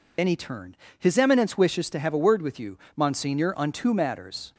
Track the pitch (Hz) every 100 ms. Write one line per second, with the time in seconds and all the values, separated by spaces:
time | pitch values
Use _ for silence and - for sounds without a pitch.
0 | _ - 180 170 - 117 90 - - _
1 | 180 202 269 254 214 - 185 - 160 160
2 | 156 151 180 220 151 - 104 95 - -
3 | 147 135 143 143 170 - 147 - 240 214
4 | 143 107 92 - -